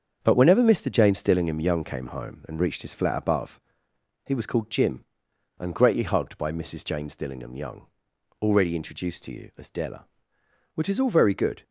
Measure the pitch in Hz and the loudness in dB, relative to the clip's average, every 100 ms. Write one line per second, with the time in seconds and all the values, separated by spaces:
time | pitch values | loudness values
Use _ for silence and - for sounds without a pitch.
0 | _ _ - 117 143 202 233 202 - 104 | _ _ 2 6 6 6 4 2 2 4
1 | 104 98 - 90 85 78 85 85 78 65 | 4 4 2 2 2 0 0 0 -2 -8
2 | 64 65 55 76 - 78 87 - - - | -8 -10 -10 -14 -12 -2 -2 -2 -10 -2
3 | 87 65 85 76 55 - _ _ _ _ | -2 0 0 -2 -4 -16 _ _ _ _
4 | _ _ - 135 107 117 107 - 107 64 | _ _ -6 -6 0 -2 -2 0 0 -2
5 | _ _ _ _ _ _ 90 85 123 104 | _ _ _ _ _ _ -8 4 4 4
6 | 101 95 65 - 76 82 78 80 - 76 | 0 -2 -2 -6 -6 -4 -6 -8 -6 -6
7 | 73 - 71 65 60 64 71 50 - _ | -8 -8 -10 -10 -12 -10 -10 -12 -20 _
8 | _ _ _ _ 107 101 90 82 80 73 | _ _ _ _ 2 4 2 -2 -6 -6
9 | 90 - - 57 52 - - - 73 50 | -8 -8 -12 -12 -14 -18 -12 -8 -6 -8
10 | _ _ _ _ _ _ _ - 160 196 | _ _ _ _ _ _ _ -6 -2 0
11 | 262 170 107 95 90 - _ | 2 4 2 2 -2 -4 _